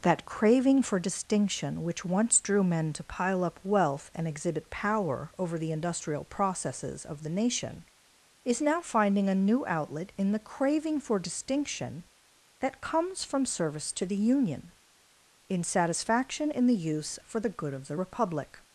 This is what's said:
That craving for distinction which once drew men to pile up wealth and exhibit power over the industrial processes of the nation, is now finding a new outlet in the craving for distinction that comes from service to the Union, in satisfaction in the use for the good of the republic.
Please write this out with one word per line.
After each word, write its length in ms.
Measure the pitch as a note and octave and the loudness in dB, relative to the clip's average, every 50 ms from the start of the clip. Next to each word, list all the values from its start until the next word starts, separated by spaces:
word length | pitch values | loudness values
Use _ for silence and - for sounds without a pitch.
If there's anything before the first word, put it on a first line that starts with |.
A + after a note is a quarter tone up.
That 240 | - F3 D#3+ - - | 6 4 2 2 0
craving 560 | - - - A3+ G#3 A#3+ C4 B3 C4+ C4+ C4+ | -12 -4 2 4 6 6 6 6 6 6 6
for 180 | A#3+ - G#3+ F#3 | 4 2 0 0
distinction 840 | E3+ - - - - - A3 G#3 G#3 F#3+ - - - C#3+ D#3 D#3+ D#3+ | 0 -2 -6 -6 -4 0 2 2 2 2 0 -2 -4 -4 -4 -4 -4
which 200 | E3+ E3 - - | -4 -4 -4 -4
once 360 | E3+ F3+ G3 A3+ A#3 - - | 0 2 2 2 4 2 2
drew 240 | - - G3 G3+ F#3+ | 2 2 2 4 4
men 280 | F3+ E3+ E3 D#3+ D#3 D3 | 4 2 2 0 -2 -4
to 100 | - D#3+ | -6 -10
pile 400 | - - - F3+ F#3 G3 F#3 F3+ | -10 -6 -2 0 0 2 2 0
up 160 | E3 - - - | -2 -4 -6 -2
wealth 460 | F#3+ G#3 G3+ F3 D3 C#3 D3+ - - - | 2 4 4 4 4 2 -2 -8 -10 -6
and 120 | - E3 | -4 -4
exhibit 440 | D#3+ D3 D3 - F3 D#3+ D#3 - _ | -4 -4 -2 -4 -2 -2 -2 -6 _
power 600 | - - - G3+ G#3+ A3 G3 D#3 B2+ B2 C#3 - - | -10 -2 0 0 0 2 0 0 -2 -4 -6 -10 -6
over 220 | - F#3 E3 E3+ D#3+ | -6 -4 -4 -2 -4
the 120 | D#3+ D#3+ | -2 -2
industrial 520 | D#3+ D#3 D#3+ F3 E3 - - E3+ D3 C#3+ - | -2 -2 -2 -4 -4 -4 -4 -4 -4 -4 -6
processes 800 | - - - G3+ F#3+ F3+ - - D3 - - - C#3 C3 - - | -8 -2 0 0 0 0 -2 -6 -6 -6 -6 -8 -8 -8 -8 -10
of 180 | - D#3 D3 D#3 | -12 -12 -10 -8
the 60 | D3+ | -4
nation, 540 | E3 G3 A3+ B3 A#3+ - - A#2 - - - _ _ _ _ _ _ _ _ _ _ _ _ | -2 0 0 0 0 -2 -4 -6 -10 -12 -18 _ _ _ _ _ _ _ _ _ _ _ _
is 180 | B3+ A#3+ - | -2 0 2
now 200 | D4+ D4 D#4 F4 | 2 2 0 0
finding 480 | E4+ - - A3 G#3 G3+ G3 G3+ G3 G3 | -4 0 2 2 4 4 4 2 2 2
a 60 | F#3+ | 2
new 280 | F#3+ G3 G3+ A3+ C4 - | 4 4 4 4 2 2
outlet 440 | - F3 D#3+ D3 - C#3 D#3+ F#3 - - | 0 -2 -2 -2 -4 -6 -8 -8 -8 -4
in 140 | - G3 G3 | -2 0 0
the 80 | G#3 G#3+ | 0 -2
craving 600 | - - - - C4+ C4+ D4+ D#4 D4+ D#4+ D#4 C#4+ | -4 -10 -4 0 0 2 2 0 0 -2 -4 -4
for 200 | - - A3+ F#3+ | -2 0 -2 -2
distinction 840 | F3 F3 - - - - C4 D4 C#4+ - - - C3 A#2+ A#2+ D#3+ - - _ _ _ _ _ _ _ _ _ _ | -2 -4 -8 -8 -6 -2 -2 -2 -2 -4 -6 -6 -8 -8 -8 -12 -14 -16 _ _ _ _ _ _ _ _ _ _
that 220 | - C4 - - | -4 -4 -4 -6
comes 420 | - - - D#4+ E4+ F#4 F#4+ - - | -8 0 0 0 0 0 -4 -8 -6
from 220 | - - C#4 C4 | -2 0 0 0
service 460 | - - - E3+ D3+ D3 D3+ - - | 0 0 0 -2 -2 -2 -4 -8 -6
to 140 | - - F#3+ | -4 -4 -4
the 80 | F3+ G3+ | -2 0
Union, 560 | G3 G#3 A3+ C4 C#4+ C4 F3 C3+ - - F3 - _ _ _ _ _ _ _ _ _ _ _ _ _ _ _ | 2 4 4 4 4 4 2 0 -4 -8 -14 -20 _ _ _ _ _ _ _ _ _ _ _ _ _ _ _
in 140 | F#3+ F3 E3+ | -2 -2 -2
satisfaction 840 | - - G3 E3+ E3+ E3 - - - A3+ A#3+ C4 - - - D4+ D4+ | 0 2 2 2 2 0 -2 2 2 2 2 2 -2 -4 -2 -2 -2
in 160 | D4 - B3 | 2 4 4
the 100 | B3 B3 | 4 4
use 440 | F#3+ D#3+ D#3+ D3+ D#3 D3+ - - - - | 4 2 0 -2 -2 -4 -6 -10 -12 -14
for 140 | - - A3+ | -6 -6 -2
the 100 | G3+ A3+ | -2 -2
good 240 | F3 - D#3+ D3 C3+ | -4 -4 -6 -4 -6
of 140 | C3+ C3+ | -6 -8
the 100 | - D3 | -6 -4
republic. 680 | D#3+ F#3 - - - A3+ F#3 E3 D3 C3 - - - - _ | -4 -4 -4 0 -2 -2 0 0 -4 -6 -8 -16 -20 -20 _